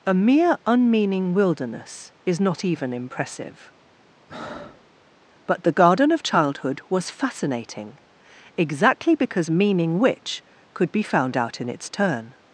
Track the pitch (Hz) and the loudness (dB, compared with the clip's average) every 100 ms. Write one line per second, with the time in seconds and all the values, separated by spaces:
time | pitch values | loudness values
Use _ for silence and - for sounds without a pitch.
0 | - 185 208 285 349 - - 247 247 226 | 2 2 4 4 4 2 2 4 4 4
1 | 202 190 185 185 190 160 123 113 - - | 2 0 0 2 2 0 -4 -8 -14 -18
2 | - _ - 175 196 165 190 160 131 123 | -20 _ -4 0 0 0 -2 -2 -4 -6
3 | 127 - - - - - - _ _ _ | -8 -8 -8 -8 -14 -14 -20 _ _ _
4 | _ _ _ - - - - - _ _ | _ _ _ -16 -14 -14 -18 -20 _ _
5 | _ _ _ _ - 185 170 160 175 190 | _ _ _ _ -4 0 0 6 6 6
6 | 294 330 - 175 147 139 131 143 - 185 | 2 2 0 0 0 -2 -6 -6 -4 -4
7 | - - 254 - 160 120 113 - 107 127 | -4 -6 -6 -4 -4 -4 -8 -14 -16 -18
8 | _ _ _ - - - 156 143 220 - | _ _ _ -20 -10 -4 -2 2 2 2
9 | - 320 165 190 165 165 208 185 165 170 | 0 2 0 -2 0 2 2 2 0 2
10 | 247 - - - _ _ _ - - 214 | 2 0 -10 -14 _ _ _ -4 -2 -2
11 | - 170 131 127 117 - 123 120 - - | 0 0 0 -2 -4 -6 -8 -8 -12 -2
12 | 196 127 113 - _ | -2 -2 -8 -20 _